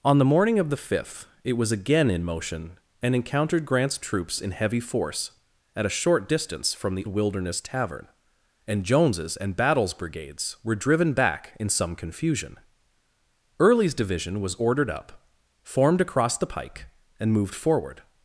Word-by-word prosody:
On 140 0 +6
the 135 - +6
morning 190 +11 +5
of 175 -7 +1
the 140 - -3
fifth - - -5 0.2
it 125 - -1
was 115 -2 0
again 130 +7 +3
in 85 -5 -1
motion, 85 0 -7 0.2
and 125 +1 +2
encountered 145 +6 0
Grant's 130 0 +1
troops 90 -4 -3
in 100 - -5
heavy 110 +5 -1
force 120 0 -4 0.4
at - - -2
a - - 0
short 170 -1 +3
distance 155 0 0
from 100 -2 -4
the 95 - -6
Wilderness 100 -4 -2
Tavern, 130 +2 -5 0.6
and 105 -2 -2
Jones's 105 - +2
and 95 -1 -5
Battle's - - +3
brigades - - -7
were 115 - -1
driven 155 +8 +3
back 130 -1 +1
in 105 -1 -3
some 85 -3 +1
confusion. 100 - -4 1.0
Early's 220 - +6
division 95 -4 -3
was 95 -2 -3
ordered 120 +7 +1
up, - - -10 0.4
formed 150 +8 +3
across 120 -9 +1
the - - -1
pike, - - -11 0.3
and 110 0 +1
moved 100 -2 +1
forward. 160 -1 -1
120 Hz, 160 wpm, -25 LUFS, 95-145 Hz, 1.0 s, On